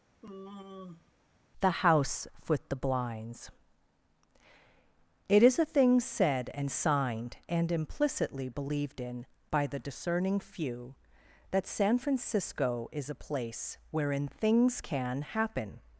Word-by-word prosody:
The 190 - +6
House 160 -7 +3 0.2
With 155 - 0
the 135 - -3
Blinds 120 -3 -4 1.8
It 205 +1 +8
is 250 +3 +9
a 330 - +5
thing 260 -5 +5
said 190 - 0
and 140 -1 -3
signed 130 -7 0
and 170 0 0
implicitly 160 - -1
believed 145 +1 -4
in 125 0 -7 0.2
by 145 -1 +2
the 140 0 -6
discerning 175 +8 -1
few 135 - -7 0.6
that 190 0 +1
San 210 +4 +2
Francisco 210 - -1
is 145 -1 -6
a - - -5
place 125 -5 -5
wherein 145 -2 -1
Things 235 - +3
can 130 -2 -3
happen. 220 - -3
150 Hz, 115 wpm, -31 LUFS, 130-200 Hz, 1.8 s, is